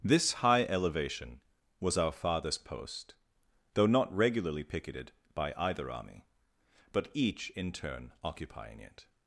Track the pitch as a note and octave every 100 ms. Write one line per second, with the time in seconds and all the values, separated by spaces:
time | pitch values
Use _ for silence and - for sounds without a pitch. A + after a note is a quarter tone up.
0 | G2 E3 - - B2 B2 A#2+ F#2 F2+ D#2
1 | C#2 - B1+ A#1+ _ _ _ _ F#2 F2
2 | D#2+ - F2 E2 D#2 - - C2+ C#2 -
3 | - - _ _ _ _ _ G2+ G#2+ B2+
4 | - F#2 A#2 A#2 E2+ D2+ D2 E2 - B1+
5 | B1 _ _ - D2 - E2+ D2+ C2 A#1+
6 | G1+ G1+ _ _ _ _ _ _ _ G#2
7 | - D3+ A#2+ - - - F#2 - D#2 B1
8 | B1 _ E2 - D#2+ - A1 A1 G1+ -
9 | - _